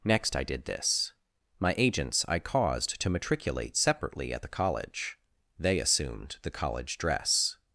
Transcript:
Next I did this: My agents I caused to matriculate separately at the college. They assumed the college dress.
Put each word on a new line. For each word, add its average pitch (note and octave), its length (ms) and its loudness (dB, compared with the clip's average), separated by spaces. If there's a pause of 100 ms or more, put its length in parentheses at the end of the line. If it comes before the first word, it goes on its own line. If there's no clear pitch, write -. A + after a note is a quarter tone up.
Next G#2+ 320 4
I C2+ 80 0
did C2 220 -4
this: - 480 -2 (460)
My F2+ 160 2
agents G#2 540 2
I E2 100 2
caused D2+ 600 0
to G2 100 0
matriculate B1+ 640 -2
separately - 580 0
at A#1+ 100 -6
the - 60 -12
college. - 720 -2 (400)
They F2+ 220 2
assumed A#1 600 0
the C#2+ 100 -4
college B1 460 -4
dress. - 600 0 (160)